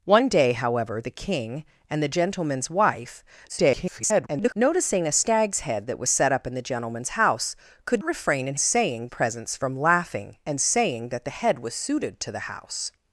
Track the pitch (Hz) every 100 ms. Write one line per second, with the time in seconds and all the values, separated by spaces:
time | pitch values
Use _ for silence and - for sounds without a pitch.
0 | - 214 262 190 127 117 123 120 113 107
1 | 120 - - 170 113 135 - _ _ 151
2 | 147 170 175 190 156 131 - 170 208 117
3 | 120 - _ - - - 160 120 - -
4 | - 208 139 147 226 208 254 349 - 196
5 | 160 - - 220 214 - - 107 107 110
6 | 120 - 139 131 127 127 123 123 117 117
7 | 123 - 208 117 - - - _ - 226
8 | 320 330 - 139 131 139 - 240 202 117
9 | 120 - 123 120 110 - 135 131 156 175
10 | 170 107 101 - - 143 - 240 214 117
11 | 120 123 - - 233 139 120 - - 294
12 | 127 - - 104 - 101 - - - _
13 | _